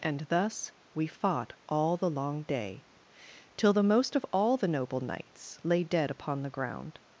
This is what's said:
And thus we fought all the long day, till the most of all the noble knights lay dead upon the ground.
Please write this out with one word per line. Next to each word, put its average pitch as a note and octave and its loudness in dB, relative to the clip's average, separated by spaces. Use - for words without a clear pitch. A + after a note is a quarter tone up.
And D3+ -2
thus F#3+ 0
we D#3 0
fought - -2
all D#3 2
the F3+ 2
long C#3+ -2
day, A2+ -4
till G#3 4
the G3+ 4
most G#3+ 4
of C#4 2
all A3 2
the G#3 0
noble C3+ 0
knights - -10
lay F3 2
dead D#3+ 0
upon C#3 -4
the C#3 -4
ground. C3 -6